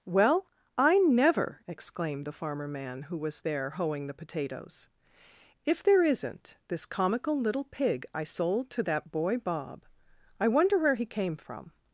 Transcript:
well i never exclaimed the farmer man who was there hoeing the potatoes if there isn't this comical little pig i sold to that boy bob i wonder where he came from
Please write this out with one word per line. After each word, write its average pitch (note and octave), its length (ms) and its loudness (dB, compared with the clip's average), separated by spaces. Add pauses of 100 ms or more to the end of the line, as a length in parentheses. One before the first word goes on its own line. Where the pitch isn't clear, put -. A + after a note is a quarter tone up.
well A3 400 4 (320)
i D#4 180 6
never C#4 680 4
exclaimed D#3 580 -6
the D3 60 -6
farmer D3 360 -6
man C3+ 360 -8
who D#3+ 140 -8
was D3+ 240 -6
there C#3+ 280 -2
hoeing D3+ 380 -4
the C#3 80 -10
potatoes - 720 -8 (760)
if E4 200 0
there G4 200 6
isn't - 540 -2 (120)
this E3+ 180 -6
comical A#3+ 520 -2
little B3 260 -2
pig E3+ 500 -2
i D#3 100 -4
sold F#3 460 -2
to - 140 -4
that D#3 280 -4
boy E3+ 240 -2
bob D#3 480 -6 (560)
i A3 80 2
wonder F4 300 4
where D4+ 160 4
he A#3 100 -2
came F#3 320 -4
from - 360 -16 (220)